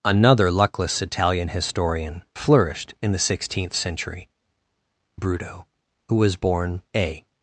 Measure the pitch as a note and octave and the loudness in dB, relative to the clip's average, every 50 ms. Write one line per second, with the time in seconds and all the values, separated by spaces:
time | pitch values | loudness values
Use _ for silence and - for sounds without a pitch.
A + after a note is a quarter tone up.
0 | - G#2 G2 G2+ A2 B2+ C3+ A2+ G2 F2+ F2 F#2+ G2+ G2+ - - F2+ E2 - - | 2 4 4 6 8 8 6 6 4 2 4 4 2 2 2 -4 -4 -4 -4 -6
1 | G2 F2+ - - F#2 F2+ F#2 F2+ F2 E2 - F#2 D#2+ - - G2+ F2 E2 E2 D#2+ | -6 -6 -2 0 0 0 0 0 -4 -4 -6 -6 -6 -4 -4 -2 -2 -2 -2 -4
2 | D#2 D#2 D#2+ F2 - _ _ - - - D3+ C3 F#2 D2+ C#2 - - - - _ | -6 -8 -10 -12 -16 _ _ -6 2 4 4 6 4 2 -2 -10 -12 -16 -12 _
3 | - G#2 G2 F#2 - - G2+ - - - - G2+ F#2 F2+ - - - F2+ E2+ - | -2 -2 -2 0 0 -2 -2 -4 -4 -6 -6 -6 -6 -4 -6 -6 -6 -4 -6 -6
4 | - - F2 F2+ - _ _ _ _ _ _ _ _ _ _ _ _ _ _ _ | -8 -10 -10 -12 -16 _ _ _ _ _ _ _ _ _ _ _ _ _ _ _
5 | _ _ _ - F#2+ F#2+ F2+ F2 - - - F#2 - _ _ _ _ _ _ _ | _ _ _ -6 -4 -2 -2 -4 -6 -10 -14 -18 -20 _ _ _ _ _ _ _
6 | _ - A#2 A2 A2 G2+ F#2 - - F#2+ F2+ F2 F2 F2+ F2+ F#2 _ _ - A2 | _ -2 2 4 4 2 2 0 0 0 0 0 -2 -4 -4 -6 _ _ -2 -2
7 | F#2 D#2 D#2 - _ _ _ _ | -2 -2 -4 -10 _ _ _ _